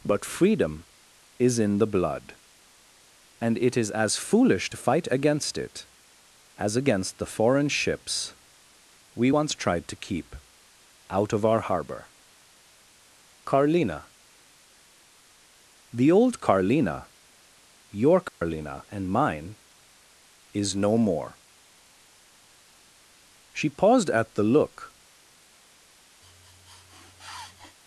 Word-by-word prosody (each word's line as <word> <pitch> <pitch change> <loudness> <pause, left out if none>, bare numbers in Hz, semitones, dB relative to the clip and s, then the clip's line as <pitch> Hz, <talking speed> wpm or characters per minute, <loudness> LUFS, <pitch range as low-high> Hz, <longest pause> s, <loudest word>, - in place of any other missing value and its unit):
But 105 -1 -1
freedom 125 - +1 0.5
is 125 -1 +2
in 100 -2 +1
the 115 - +3
blood 95 -5 -3 1.1
and 115 0 0
it 125 0 +1
is 115 -4 0
as 110 0 0
foolish 230 +4 +3
to - - -12
fight 165 +3 0
against 145 +2 0
it - - -10 0.7
as 105 +5 -3
against 100 -8 0
the - - -6
foreign 135 +6 +2
ships 140 - -2 0.8
we 120 +3 +2
once 150 +2 +2
tried - - -3
to - - -10
keep - - -9 0.7
out 100 +3 -1
of 110 0 0
our 110 0 +4
harbor. - - -6 1.4
Carlina 140 - +1 1.9
the 130 +6 +4
old 225 +7 +5
Carlina, 95 -1 +1 0.8
your 150 - +4
Carlina 80 - -8
and 100 -2 -8
mine, 90 +1 -2 0.9
is 100 -1 -2
no 105 +3 +2
more." 115 - -1 2.1
She 155 - -2
paused 205 - +4
at 115 0 0
the - - -1
look 105 - +1
115 Hz, 95 wpm, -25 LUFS, 100-145 Hz, 2.1 s, old